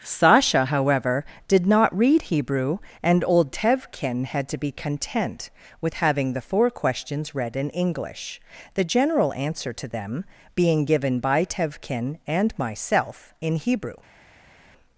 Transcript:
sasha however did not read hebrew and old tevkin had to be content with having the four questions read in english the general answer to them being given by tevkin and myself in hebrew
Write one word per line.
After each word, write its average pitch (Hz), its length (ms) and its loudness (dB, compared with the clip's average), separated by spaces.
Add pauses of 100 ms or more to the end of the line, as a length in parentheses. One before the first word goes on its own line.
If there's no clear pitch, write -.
sasha 170 600 4
however 135 600 0 (220)
did 185 200 4
not 214 280 4
read 269 280 4
hebrew 139 560 -2 (240)
and 175 200 4
old 170 280 4
tevkin 147 760 -2
had 139 240 -4
to 151 80 -4
be 143 140 -4
content - 800 -6 (280)
with 165 160 -4
having 139 380 0
the 127 80 -4
four 233 300 0
questions 147 640 -4
read 120 200 -4
in 139 140 -2
english 165 720 -6 (320)
the 190 100 0
general 240 500 2
answer 139 400 -6
to - 140 -10
them 117 380 -6 (300)
being 160 300 4
given 135 360 0
by 139 240 2
tevkin 147 760 -6 (100)
and 190 280 0
myself 117 840 -4
in 160 140 -2
hebrew 196 400 -4 (1000)